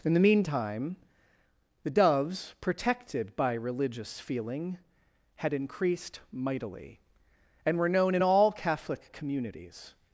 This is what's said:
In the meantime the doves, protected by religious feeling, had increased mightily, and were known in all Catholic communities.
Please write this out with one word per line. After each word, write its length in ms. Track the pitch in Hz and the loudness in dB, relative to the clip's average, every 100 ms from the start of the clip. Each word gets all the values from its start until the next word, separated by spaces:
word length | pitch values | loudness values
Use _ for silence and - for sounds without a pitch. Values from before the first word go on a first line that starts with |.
In 120 | 156 | 4
the 40 | 170 | 6
meantime 760 | 196 214 185 139 107 107 147 185 _ _ _ _ _ _ _ _ | 6 6 2 -2 -2 -4 -6 -8 _ _ _ _ _ _ _ _
the 80 | 160 | 0
doves, 600 | 139 185 139 147 190 - - | 4 6 4 0 -6 -12 -6
protected 760 | - 175 240 240 - 131 104 | -4 -2 -2 -2 -4 -4 -4
by 180 | - 131 | -2 0
religious 680 | 117 120 123 135 117 104 - | 0 -4 -2 -2 -4 -12 -12
feeling, 580 | - 123 113 139 175 180 _ _ _ _ _ - | -6 -6 -4 -6 -6 -10 _ _ _ _ _ -6
had 140 | 156 | -4
increased 680 | 143 135 - 180 175 - - - | -2 -6 -2 -2 -2 -6 -18 -14
mightily, 720 | 127 131 135 113 87 71 - _ _ _ _ _ _ | -6 -4 -4 -8 -10 -16 -20 _ _ _ _ _ _
and 140 | - 170 | 0 2
were 100 | 170 | 2
known 260 | 185 185 | 4 2
in 80 | 185 | 4
all 300 | 185 190 214 | 4 6 4
Catholic 600 | - - - - 135 - | 2 -4 -2 -4 -8 -8
communities. 840 | - 147 139 117 85 87 - - _ _ | -10 -6 -4 -6 -10 -16 -18 -20 _ _